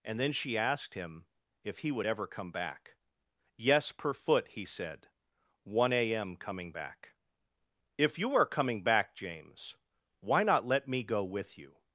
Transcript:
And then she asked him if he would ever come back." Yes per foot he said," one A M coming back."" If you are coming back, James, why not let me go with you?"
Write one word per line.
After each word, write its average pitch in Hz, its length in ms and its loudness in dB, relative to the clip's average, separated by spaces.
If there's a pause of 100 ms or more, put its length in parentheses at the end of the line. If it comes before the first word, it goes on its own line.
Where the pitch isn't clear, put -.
And 110 160 -4
then 139 120 2
she 127 260 -2
asked 123 360 0
him 82 320 -10 (380)
if 101 160 -6
he 151 120 -2
would 110 160 0
ever 104 220 0
come 90 260 -8
back." 85 440 -8 (600)
Yes 135 340 2
per - 240 -4
foot - 340 2
he 104 160 -8
said," 82 440 -8 (560)
one 117 280 2
A 117 220 2
M 98 220 -4
coming 90 360 -8
back."" 80 440 -12 (840)
If 147 200 2
you 240 160 -2
are 196 120 6
coming 123 360 0
back, 107 320 4
James, 80 600 -12 (440)
why 139 220 4
not 156 240 4
let 131 200 2
me 127 160 -2
go 107 220 0
with 95 320 -6
you?" 73 200 -18 (180)